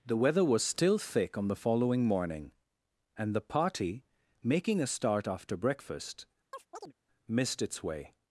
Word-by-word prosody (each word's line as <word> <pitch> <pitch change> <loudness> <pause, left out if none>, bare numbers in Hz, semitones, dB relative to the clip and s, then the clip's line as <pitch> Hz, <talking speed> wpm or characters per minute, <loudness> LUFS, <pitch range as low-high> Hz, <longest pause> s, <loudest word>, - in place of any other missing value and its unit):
The 115 -3 -1
weather 135 +11 +5
was 115 -9 +4
still 185 +5 +4
thick 200 - -2
on 100 -1 -1
the 100 - 0
following 120 +2 +2
morning, 85 -7 -2 0.6
and 105 -1 -3
the 110 - -4
party, 150 - -1 0.4
making 175 - +2
a 140 - 0
start 105 -4 0
after 95 -2 -5
breakfast, - - -4 1.0
missed 120 +1 0
its - - -4
way. 75 -3 -8
115 Hz, 145 wpm, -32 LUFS, 100-135 Hz, 1.0 s, weather